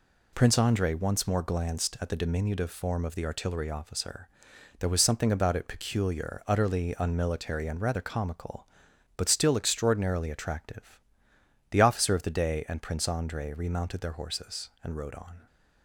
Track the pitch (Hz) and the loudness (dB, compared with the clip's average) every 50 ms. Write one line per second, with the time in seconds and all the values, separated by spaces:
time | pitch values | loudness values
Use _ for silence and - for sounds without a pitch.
0 | _ _ _ _ _ _ _ - 127 120 - - 113 120 117 101 95 82 80 80 | _ _ _ _ _ _ _ 4 6 6 6 6 6 4 4 4 4 0 0 0
1 | 95 98 98 - - - 92 90 85 - 90 85 85 85 82 80 - - - - | 0 0 0 0 0 0 0 0 0 0 0 0 0 -2 -2 -2 -4 -6 -4 -6
2 | 87 - 85 82 87 85 85 90 101 104 101 95 87 82 - - - 90 87 87 | -6 -4 -2 -2 0 0 0 0 0 0 0 -2 -2 -4 -4 -4 -2 -2 0 0
3 | 85 82 85 90 82 78 78 - - 92 87 82 76 76 76 76 73 - - - | -2 -2 -4 -4 -4 -4 -4 -4 -4 -4 -2 -2 -4 -4 -6 -8 -8 -8 -8 -8
4 | - - - - - _ _ _ - - - - - - - - - 87 92 90 | -8 -8 -10 -14 -16 _ _ _ -20 -20 -20 -20 -20 -20 -8 -2 0 2 4 4
5 | - - 113 - 120 113 104 95 98 90 85 87 - - - - - - - 107 | 4 4 4 4 4 2 4 4 4 2 2 0 -4 -6 -12 -10 -10 -4 0 0
6 | 98 95 85 76 - - - - - - 104 101 107 98 92 90 87 87 - - | 0 0 0 -2 -4 -6 -8 -8 0 0 2 4 4 2 2 0 0 0 0 0
7 | 90 87 85 85 87 85 85 - - - 80 78 78 78 78 85 104 120 127 92 | 0 2 2 2 2 2 0 -2 -2 -4 -4 -2 -2 -4 -4 -2 -2 -2 -2 -2
8 | - - - 113 104 87 82 - - - - - - _ _ - - _ _ _ | -4 -4 -4 -2 -2 -2 -4 -8 -10 -12 -12 -12 -14 _ _ -20 -20 _ _ _
9 | _ _ _ - - - - - 151 156 139 113 - - - - 113 117 113 101 | _ _ _ -4 0 0 2 4 4 4 4 4 0 0 -2 2 4 2 4 4
10 | 98 92 92 85 82 80 73 - - - 76 76 _ - - - _ - - _ | 2 2 2 0 -2 -4 -6 -6 -4 -4 -4 -6 _ -12 -16 -16 _ -20 -20 _
11 | _ _ _ _ _ _ _ _ _ _ _ _ _ _ - 98 107 120 - - | _ _ _ _ _ _ _ _ _ _ _ _ _ _ 6 6 6 6 6 2
12 | - - 98 85 - - 80 90 85 80 80 78 - - 85 80 - - 85 78 | 2 2 2 2 2 -2 0 0 0 2 0 -2 -2 -4 -6 -6 -4 -6 -4 -4
13 | - - 85 82 82 80 80 76 71 73 73 80 87 87 87 87 87 85 - - | -2 -2 -2 -2 -4 -4 -4 -6 -6 -6 -6 -4 -2 -2 0 -2 -2 -4 -6 -6
14 | - 85 80 - 78 78 - - - - - - - - _ _ - - 80 76 | -6 -8 -8 -8 -8 -8 -8 -10 -8 -10 -10 -12 -12 -12 _ _ -10 -8 -6 -6
15 | 73 73 - - - 90 87 90 - _ _ _ _ _ _ _ | -8 -8 -10 -12 -14 -16 -18 -20 -20 _ _ _ _ _ _ _